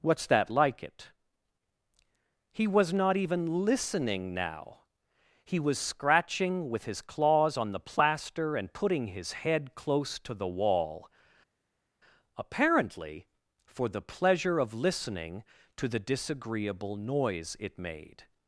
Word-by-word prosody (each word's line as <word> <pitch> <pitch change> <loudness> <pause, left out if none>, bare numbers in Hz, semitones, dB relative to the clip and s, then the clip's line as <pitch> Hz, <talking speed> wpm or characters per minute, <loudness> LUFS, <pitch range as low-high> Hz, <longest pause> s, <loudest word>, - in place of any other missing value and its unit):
What's - - +2
that - - +5
like?" - - +3
It; - - -15 1.4
he 220 0 0
was 200 -3 +4
not 190 -1 +4
even 180 -1 0
listening 110 - 0
now: 85 -5 -6 0.6
he 180 - -1
was 145 -4 0
scratching 175 +2 +2
with 115 -2 -4
his 100 -4 -6
claws 155 -1 +3
on 115 -3 -2
the 95 - -6
plaster 150 - +1
and 95 - -5
putting 180 - 0
his 90 -4 -7
head 155 -5 -2
close 145 -1 -1
to 125 - -9
the 100 -4 -5
wall, 90 -4 0 1.3
apparently 75 0 +1 0.4
for 125 -2 -4
the 105 0 -6
pleasure 180 - +2
of 115 -4 0
listening 105 - -3 0.3
to 135 - -2
the 115 -2 -2
disagreeable 105 - -4
noise 105 -8 -2
it 100 -3 -9
made. 80 -4 -11
130 Hz, 125 wpm, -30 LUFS, 100-165 Hz, 1.4 s, that